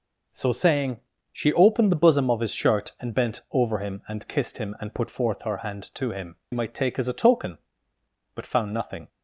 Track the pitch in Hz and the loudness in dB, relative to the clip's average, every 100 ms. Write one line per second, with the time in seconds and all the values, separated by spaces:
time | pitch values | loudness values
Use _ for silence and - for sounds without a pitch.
0 | _ _ _ - 131 117 175 147 135 120 | _ _ _ -4 -2 2 2 2 -2 -6
1 | _ _ _ - 147 151 202 220 214 160 | _ _ _ -2 0 6 6 6 2 6
2 | 170 143 127 117 113 - 135 107 - - | 6 4 2 0 -2 0 2 2 -2 -8
3 | 123 110 120 104 _ 135 120 104 101 98 | -4 -2 -2 -4 _ 0 0 0 -4 -8
4 | - 107 - - 113 - 104 104 107 - | -8 -8 -4 -4 -4 -6 -8 -6 -8 -6
5 | 117 - 120 101 113 98 107 101 - - | -6 -2 -2 -2 -4 -6 -6 -8 -12 -6
6 | 127 98 87 - _ 120 113 - 131 131 | -6 -4 -8 -14 _ -6 -4 -2 -2 -2
7 | 123 120 233 254 98 82 _ _ _ _ | -4 4 4 4 -4 -10 _ _ _ _
8 | _ _ _ - - 120 104 110 - 87 | _ _ _ -12 -2 -2 0 -4 -4 -8
9 | 80 _ | -12 _